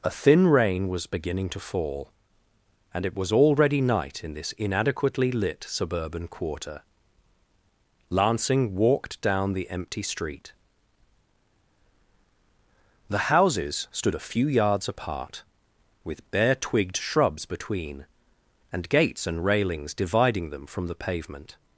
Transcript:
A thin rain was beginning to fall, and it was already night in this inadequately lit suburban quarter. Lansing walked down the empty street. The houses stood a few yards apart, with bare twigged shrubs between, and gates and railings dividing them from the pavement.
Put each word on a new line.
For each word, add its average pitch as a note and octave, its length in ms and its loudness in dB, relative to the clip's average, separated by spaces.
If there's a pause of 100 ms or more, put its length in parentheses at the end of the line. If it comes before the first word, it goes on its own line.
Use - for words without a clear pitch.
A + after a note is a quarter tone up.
A G2+ 60 0
thin E3 380 6
rain G2+ 400 4
was F2+ 180 -4
beginning F2+ 440 -4
to G2+ 100 -8
fall, D2 520 -6 (800)
and F2+ 140 -4
it F2+ 100 -4
was F#2+ 160 -2
already C#3+ 500 4
night G#2+ 420 0
in D#2+ 100 -10
this D2 200 -8
inadequately B2+ 760 0
lit G2+ 380 -2
suburban E2 580 -4
quarter. D2+ 540 -8 (1300)
Lansing A2+ 680 2
walked A2+ 460 2
down G2 320 2
the F#2 160 -4
empty F2+ 320 -6
street. - 520 -8 (2500)
The G2+ 200 0
houses C#3 640 2
stood - 240 0
a - 140 -10
few B2 180 0
yards G#2 420 2
apart, - 540 -10 (600)
with - 280 -10
bare A#2 240 4
twigged F#2+ 420 0
shrubs G2+ 480 0
between, D#2 640 -6 (680)
and F2+ 180 -4
gates - 380 0
and E2+ 160 -2
railings F#2 500 0
dividing G2+ 560 2
them C#2+ 160 -10
from F2+ 220 -6
the E2+ 80 -6
pavement. D#2 640 -8 (200)